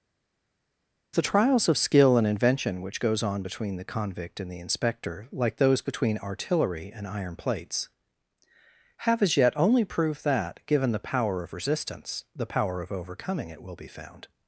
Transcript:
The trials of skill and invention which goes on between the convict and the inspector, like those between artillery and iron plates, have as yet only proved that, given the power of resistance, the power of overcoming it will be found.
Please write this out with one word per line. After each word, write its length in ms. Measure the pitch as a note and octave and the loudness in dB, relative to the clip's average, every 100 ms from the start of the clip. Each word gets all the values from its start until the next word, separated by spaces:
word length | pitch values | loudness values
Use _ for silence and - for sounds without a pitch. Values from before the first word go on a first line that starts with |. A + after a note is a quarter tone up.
| _ _ _ _ _ _ _ _ _ _ _ | _ _ _ _ _ _ _ _ _ _ _
The 80 | - | -2
trials 460 | - G3 A#3+ B3+ - | 2 4 4 4 2
of 100 | D3+ | 0
skill 380 | - C#3+ C3+ B2 | 4 6 8 6
and 100 | G#2+ | 4
invention 540 | G#2 B2 C3+ A2+ F#2 | 4 2 2 -2 -4
which 200 | F#2+ - | -6 -2
goes 240 | A#2 G#2+ | 0 0
on 200 | A2 G2 | -2 -2
between 380 | F#2 - G#2+ F#2 | -6 -6 -6 -6
the 60 | |
convict 560 | F#2 A#2 G#2 F2+ E2+ - | -6 -4 -4 -6 -10 -8
and 80 | F2+ | -8
the 120 | F2+ | -8
inspector, 680 | F2 - A#2+ A2+ - F2 A#2 | -8 0 0 0 -8 -8 -10
like 240 | E3 A#2 - | -2 -2 2
those 260 | C3+ C3 | 4 4
between 360 | - - A#2 G#2+ | 0 -2 0 0
artillery 760 | G2+ G2 - F3 A2 E2 E2+ | -4 -8 -2 0 0 -2 -8
and 140 | G#2+ G2+ | -10 -8
iron 280 | G2+ F#2 E2+ | -6 -6 -4
plates, 520 | C3+ G2 F2 - - _ _ _ _ _ _ _ _ _ _ _ | -4 -4 -4 -8 -8 _ _ _ _ _ _ _ _ _ _ _
have 220 | - A#3 | -2 2
as 160 | G3 - | 2 4
yet 160 | B2 D3 | 4 4
only 280 | F3 B3 | 4 4
proved 400 | G3+ - D#3+ D3 | 2 0 -2 0
that, 360 | D3 B2+ F2 - - | 0 0 -2 -10 0
given 240 | D3 C3 | 2 2
the 80 | G#2+ | -2
power 420 | - C3 A2 F#2 | -2 -2 0 -2
of 140 | F2 | -6
resistance, 680 | F#2 - D3+ - - - - _ D3 | -6 -4 -4 -4 -12 -12 -14 _ -8
the 80 | |
power 380 | A2+ C3+ G2+ F2+ | -4 -2 -2 -4
of 100 | F2+ | -6
overcoming 560 | F#2+ F2 F#2 - F#3+ E2 | -6 -8 -10 -6 -6 -6
it 140 | E2 | -12
will 140 | F#2 F2 | -12 -12
be 120 | D#2 | -12
found. 400 | - D#2 - - _ | -14 -16 -18 -20 _